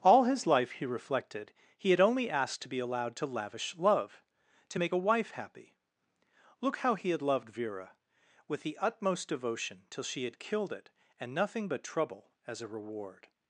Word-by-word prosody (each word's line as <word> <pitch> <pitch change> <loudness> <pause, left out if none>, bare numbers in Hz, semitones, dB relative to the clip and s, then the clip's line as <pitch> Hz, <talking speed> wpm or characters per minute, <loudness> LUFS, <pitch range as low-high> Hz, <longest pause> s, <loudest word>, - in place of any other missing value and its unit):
All 190 +8 +11
his 255 0 +1
life, - - +5
he - - -6
reflected, - - -4 0.2
he 190 - +3
had 180 0 +7
only 235 +5 +6
asked 135 -4 0
to - - -13
be 130 - -3
allowed 120 -1 -2
to - - -1
lavish 115 -4 -5
love, 200 +5 +3 0.5
to 190 - -3
make 175 0 +1
a 180 - +3
wife 220 +3 +3
happy. - - -13 0.8
Look 270 +2 0
how 250 -4 +3
he 180 0 -3
had 165 -4 0
loved 135 -5 +1
Vera: 105 -5 -7 0.5
with 150 - -4
the 155 -1 -5
utmost 190 -5 -1
devotion 115 - -4
till - - -8
she 130 -3 -3
had 115 - -8
killed 210 -3 -3
it, - - -15 0.3
and 125 0 -9
nothing 205 +4 0
but - - -3
trouble 160 -2 -3 0.2
as 120 -1 -8
a 115 - -8
reward. 105 -3 -10
150 Hz, 185 wpm, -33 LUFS, -, 0.8 s, All